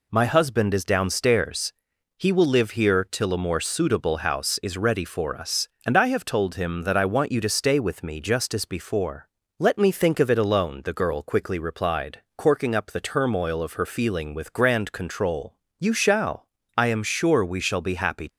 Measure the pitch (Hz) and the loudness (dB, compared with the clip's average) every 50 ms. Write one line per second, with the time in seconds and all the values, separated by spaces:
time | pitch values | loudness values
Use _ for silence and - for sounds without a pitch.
0 | _ _ - 110 120 113 - 160 165 135 - 117 104 101 98 98 - - 98 92 | _ _ 0 2 2 4 4 2 2 4 0 0 2 2 0 0 0 2 2 2
1 | 95 92 - - - 127 120 104 80 - - - - - _ _ _ _ _ _ | 2 0 -2 0 2 4 4 4 2 -2 -4 -8 -8 -8 _ _ _ _ _ _
2 | _ _ _ _ - 190 190 180 180 143 131 123 113 107 - 113 110 101 95 92 | _ _ _ _ 0 0 4 4 4 4 4 2 2 2 0 2 4 4 4 4
3 | 95 _ - - 110 95 90 90 90 87 85 80 - - - - 170 165 117 87 | 0 _ -4 -4 -2 0 0 -2 0 0 0 -2 -2 -4 -2 0 2 2 2 2
4 | - 85 80 80 - 85 71 69 71 - - - - 101 87 92 101 117 113 95 | 2 0 -2 0 0 -2 -2 -2 -2 -4 -4 -4 -4 -6 -4 -2 0 0 0 0
5 | 85 - - 92 82 73 - - 80 - - - - _ _ _ _ 110 127 180 | -4 -6 -4 -4 -4 -4 -4 -8 -8 -6 -4 -4 -4 _ _ _ _ 0 2 2
6 | 233 254 269 226 - - - 107 101 90 - 95 90 85 85 85 82 95 95 98 | 2 2 -2 -4 -4 -2 0 0 0 0 -2 -4 -4 -4 -4 -4 -2 0 0 2
7 | 98 95 101 131 147 - 123 117 104 104 - - - 135 143 147 117 90 - - | 2 2 0 -2 -2 0 -2 -2 0 0 -2 0 0 2 0 2 0 -2 -4 -4
8 | - 80 78 78 - 101 117 127 - - - 104 - _ 95 85 - - - 104 | -8 -8 -8 -8 -2 -2 -2 -2 -2 -4 -4 -6 -4 _ -8 -10 -6 -4 -2 -2
9 | 92 80 69 71 - _ _ _ _ _ _ _ 151 147 - - 202 196 175 - | -2 -2 -6 -10 -18 _ _ _ _ _ _ _ 0 0 4 4 2 2 4 4
10 | 180 170 156 - 139 120 123 110 107 101 104 101 90 78 69 69 - 90 85 - | 2 2 4 2 2 4 4 2 4 4 4 2 2 0 -6 -8 -8 -8 -2 0
11 | 92 85 76 73 - - - 104 - - 95 85 78 82 - - 95 87 82 78 | 0 0 0 -4 -6 0 -2 -2 0 0 -4 -4 -4 -6 -6 -2 -2 -2 0 -2
12 | 67 73 - - _ _ _ - - 156 143 - - 123 113 107 - - - 87 | -4 -8 -12 -18 _ _ _ 0 2 2 2 2 0 0 0 -2 -2 -2 -8 -8
13 | - - - 139 135 127 107 90 87 82 82 82 82 78 - - 90 - - - | -8 -4 -2 0 0 0 0 0 0 0 -2 -2 -4 -4 -4 -4 -4 -4 -2 -2
14 | 120 117 95 82 78 76 73 78 78 - _ - 123 127 120 113 101 - - - | 0 0 0 -2 -4 -4 -8 -8 -10 -8 _ 2 2 4 4 2 -2 -4 -6 -8
15 | 92 85 - - 104 87 82 73 67 - _ _ _ _ _ _ 175 214 226 - | -8 -8 -4 -2 -2 -2 -2 -4 -6 -10 _ _ _ _ _ _ -2 -2 0 2
16 | - 202 202 220 185 - 71 - _ _ _ _ _ _ _ - 120 120 113 110 | 2 2 2 2 0 -4 -6 -8 _ _ _ _ _ _ _ 0 0 2 0 0
17 | 104 - - - - 165 160 123 98 85 90 92 - - 104 90 82 95 92 87 | -2 -2 -2 0 4 4 4 4 2 0 -2 -4 -2 -2 -2 -2 -2 -2 -2 0
18 | 95 85 78 - 82 73 _ | -2 -2 -2 -4 -12 -12 _